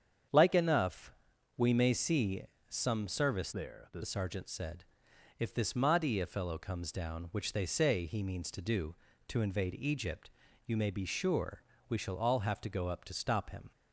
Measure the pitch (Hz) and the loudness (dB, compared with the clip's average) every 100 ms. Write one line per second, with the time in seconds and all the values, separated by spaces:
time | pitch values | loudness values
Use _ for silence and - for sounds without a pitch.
0 | _ _ _ 143 180 180 165 139 92 - | _ _ _ 6 8 6 4 4 2 -2
1 | - - _ _ _ - 120 120 123 120 | -18 -20 _ _ _ 2 4 6 6 4
2 | - 160 104 95 - _ _ - 131 110 | 2 2 2 -2 -8 _ _ -4 -2 0
3 | 104 - 143 101 87 101 71 55 - 90 | -2 0 0 0 -2 -4 -8 -10 -12 -8
4 | 87 101 92 98 - - 82 82 - _ | -6 -2 -2 -4 -8 -6 -6 -8 -18 _
5 | _ - - _ 117 - 110 123 139 170 | _ -20 -20 _ -4 0 -2 0 2 2
6 | 156 104 87 104 90 80 - 87 87 95 | 2 0 0 -2 -2 -4 -4 -4 -4 -4
7 | 82 82 85 107 - 104 92 - 156 101 | -4 -6 -4 -4 -4 -2 -2 2 2 2
8 | 82 110 95 92 85 - 90 110 78 - | -2 -4 -2 -2 -4 -6 -2 -2 -2 -8
9 | - _ - 120 104 98 92 - 135 147 | -20 _ -6 -2 0 0 -2 -2 -4 -2
10 | 95 - - - - _ - 110 104 95 | -4 -6 -12 -20 -20 _ -4 0 0 0
11 | 95 - 185 143 - - _ _ _ 110 | -4 -2 0 0 -2 -8 _ _ _ -4
12 | - 92 117 127 101 101 107 92 87 87 | -2 0 2 2 0 -2 -4 -2 -2 -4
13 | - - - 110 - - - _ _ | -6 -6 0 0 -2 -12 -14 _ _